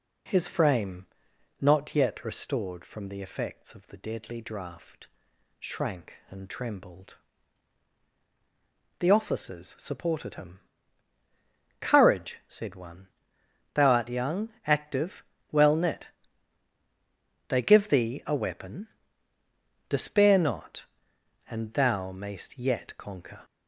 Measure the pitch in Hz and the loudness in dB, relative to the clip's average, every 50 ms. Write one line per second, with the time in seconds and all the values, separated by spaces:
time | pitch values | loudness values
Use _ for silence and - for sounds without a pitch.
0 | _ _ _ _ _ - - 185 - - - - 165 147 135 117 104 95 90 90 | _ _ _ _ _ 0 0 0 0 0 0 2 4 4 4 2 -2 -4 -8 -12
1 | 90 _ _ _ _ _ _ _ _ _ _ _ 139 143 147 147 143 - - 147 | -14 _ _ _ _ _ _ _ _ _ _ _ 4 4 4 4 2 -2 2 2
2 | 135 110 - - - 117 - - - - - 113 104 92 90 87 - - - 110 | 2 2 0 -4 -10 -8 -6 -6 -4 -4 -4 -2 -2 -4 -8 -10 -14 -14 -12 -10
3 | 101 98 98 98 98 - - - 123 98 - _ _ - - 101 _ _ - 95 | -8 -8 -8 -8 -10 -10 -6 -6 -6 -6 -8 _ _ -18 -18 -18 _ _ -18 -12
4 | - 110 110 113 - - 120 117 110 - 110 101 92 87 87 87 - - - _ | -8 -8 -8 -8 -8 -10 -10 -10 -8 -8 -8 -8 -8 -10 -12 -16 -20 -20 -20 _
5 | - _ _ _ _ _ _ _ _ _ _ _ - - - - 151 117 95 87 | -20 _ _ _ _ _ _ _ _ _ _ _ -12 -12 -6 -4 -4 -4 -4 -8
6 | - - - - _ _ - 95 98 98 - - 127 120 104 95 90 90 87 90 | -14 -18 -20 -20 _ _ -12 -12 -10 -10 -8 -8 -6 -6 -6 -8 -10 -14 -18 -18
7 | 92 - - _ _ _ _ _ _ _ _ _ _ _ _ _ _ _ _ _ | -20 -20 -20 _ _ _ _ _ _ _ _ _ _ _ _ _ _ _ _ _
8 | _ _ _ _ _ _ _ _ _ _ _ _ _ _ _ _ _ _ _ _ | _ _ _ _ _ _ _ _ _ _ _ _ _ _ _ _ _ _ _ _
9 | 175 175 202 214 - - 143 - - - 92 85 - - - - - - 139 - | 4 4 4 4 4 0 -4 -4 -4 -10 -10 -12 -14 -18 -16 -14 -8 -8 -8 -4
10 | - 170 160 151 - 107 - - 95 87 90 - _ _ _ _ _ _ _ _ | -2 -2 -2 -2 -4 -10 -10 -10 -14 -14 -16 -20 _ _ _ _ _ _ _ _
11 | _ _ _ _ _ _ _ _ _ _ _ _ _ _ _ _ - - - 294 | _ _ _ _ _ _ _ _ _ _ _ _ _ _ _ _ 0 4 6 8
12 | 247 156 107 92 87 - - - _ _ - - 117 101 95 92 90 85 85 90 | 8 8 4 2 -4 -14 -18 -18 _ _ -10 -10 -10 -10 -10 -12 -14 -14 -14 -18
13 | 95 _ _ _ _ _ _ _ _ _ _ _ _ _ _ - 143 135 123 120 | -20 _ _ _ _ _ _ _ _ _ _ _ _ _ _ 2 4 4 4 4
14 | 117 123 123 123 123 135 165 196 220 226 _ _ _ - 151 147 - _ - 131 | 0 -2 -4 -4 -4 -2 -2 -4 -6 -6 _ _ _ 0 0 0 0 _ -4 -4
15 | 156 190 - - _ _ _ _ _ _ - 147 147 147 151 160 175 170 117 - | -4 -4 -8 -18 _ _ _ _ _ _ 2 4 4 4 4 2 -2 -2 -4 -6
16 | - - _ _ _ _ _ _ _ _ _ _ _ _ _ _ _ _ _ _ | -14 -20 _ _ _ _ _ _ _ _ _ _ _ _ _ _ _ _ _ _
17 | _ _ _ _ _ _ _ _ _ _ 135 127 120 - 208 214 196 - 156 127 | _ _ _ _ _ _ _ _ _ _ -2 -2 6 8 6 6 8 4 2 2
18 | 117 113 123 156 - - 151 131 110 92 85 _ - 92 104 160 220 _ _ _ | 2 0 -4 -8 -4 -4 -2 0 0 -4 -4 _ -12 -10 -10 -10 -12 _ _ _
19 | _ _ _ _ _ _ _ _ _ _ _ _ _ _ _ _ _ _ 139 131 | _ _ _ _ _ _ _ _ _ _ _ _ _ _ _ _ _ _ -2 -2
20 | - - _ 202 202 208 196 190 170 139 101 80 - - - - - _ _ _ | -2 0 _ 4 6 6 6 6 4 0 -2 -4 -10 -16 -18 -18 -18 _ _ _
21 | _ _ _ _ _ _ _ _ _ - 117 113 113 110 110 143 135 123 110 98 | _ _ _ _ _ _ _ _ _ -10 -6 -6 -6 -4 0 2 2 2 2 0
22 | 92 95 92 95 101 101 101 95 - - - 127 120 131 120 95 - - - - | -4 -6 -8 -8 -8 -8 -8 -10 -12 -14 -12 -6 -2 -2 -2 -2 -4 -14 -16 -12
23 | - 104 98 90 - - - 101 - _ _ _ _ | -12 -10 -10 -10 -12 -16 -18 -18 -20 _ _ _ _